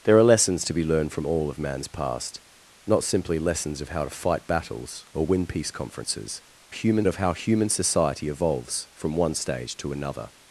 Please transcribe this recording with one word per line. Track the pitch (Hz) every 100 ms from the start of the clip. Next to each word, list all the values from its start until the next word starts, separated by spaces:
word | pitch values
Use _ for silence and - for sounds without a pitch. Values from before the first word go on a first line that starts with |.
There | - 107
are |
lessons | 117 113 - 87
to | -
be | 82
learned | 80 80 76
from | - 73
all | 82 76
of | 69
man's | 73 67 71
past, | - 67 62 - - - - - - -
not | 107
simply | - 101 85 82
lessons | 85 82 78 73
of | 73
how | 82
to | 71
fight | - 92 80 -
battles | 82 - 55 62 - -
or | - 78
win | 92
peace | 87 - 73
conferences, | - 64 - 57 - 52 - - - -
human | - 113 107 101
of | 85
how | 92
human | 85 - 110 107
society | - 92 90 76 73 76
evolves | 73 85 65 60 - -
from | - 82
one | 80 82
stage | 78 - 62 62 -
to | 71
another. | 69 71 62 53 - -